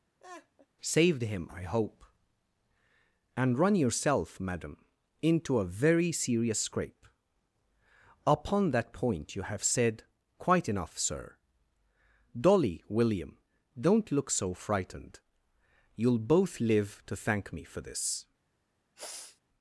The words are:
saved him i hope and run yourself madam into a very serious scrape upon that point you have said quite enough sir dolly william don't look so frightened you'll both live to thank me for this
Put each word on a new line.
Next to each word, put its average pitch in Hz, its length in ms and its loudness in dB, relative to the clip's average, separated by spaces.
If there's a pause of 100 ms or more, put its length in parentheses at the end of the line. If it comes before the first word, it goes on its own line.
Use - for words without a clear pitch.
(800)
saved 165 400 2
him 104 300 -6
i 90 120 -12
hope 104 420 -4 (1300)
and 123 220 2
run 196 180 4
yourself 127 640 0
madam 87 460 -8 (360)
into 156 360 2
a 98 80 2
very 160 460 2
serious 113 480 0
scrape - 480 -6 (1200)
upon 180 440 2
that 117 220 -2
point 92 420 -4
you 98 80 -6
have 101 200 -8
said 117 400 0 (340)
quite 180 320 2
enough 95 280 -4
sir - 400 -6 (1000)
dolly 143 480 4
william 104 520 0 (400)
don't 208 320 2
look 139 180 0
so 92 240 -2
frightened 90 680 -6 (760)
you'll 120 240 2
both 160 400 2
live 107 480 2
to 104 80 -6
thank - 360 -2
me 87 120 -10
for - 180 -12
this - 460 -8 (1300)